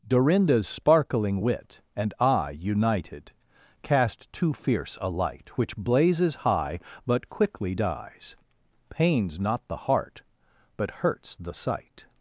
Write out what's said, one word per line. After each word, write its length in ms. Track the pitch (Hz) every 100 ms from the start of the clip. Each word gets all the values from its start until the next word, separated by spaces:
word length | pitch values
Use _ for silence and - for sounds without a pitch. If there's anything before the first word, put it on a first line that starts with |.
| -
Dorinda's 600 | 127 135 190 180 120 98
sparkling 760 | - - 160 - 123 101 98
wit 400 | 110 - - - _
and 180 | - 107 -
eye, 320 | 127 120 71
United, 800 | 76 92 104 113 104 - 73 - _ _ _ _ _
cast 480 | - 139 117 - -
too 200 | - 165
fierce 460 | - - 104 - -
a 80 | 92
light, 420 | 87 85 62 - -
Which 200 | 113 -
blazes 600 | 101 123 170 170 175 -
high, 440 | 123 92 71 85 - - -
but 220 | 123 -
quickly 460 | - 208 - 92
dies, 600 | 92 101 - 107 - - - _ _ _ _ _
Pains 500 | - 170 139 95 76
not 280 | 98 120 -
the 100 | 73
heart, 460 | - 135 - - _ _ _ _ _ -
but 140 | 104 -
hurts 340 | 175 - - -
the 160 | 85
sight. 540 | - - 110 _ - - _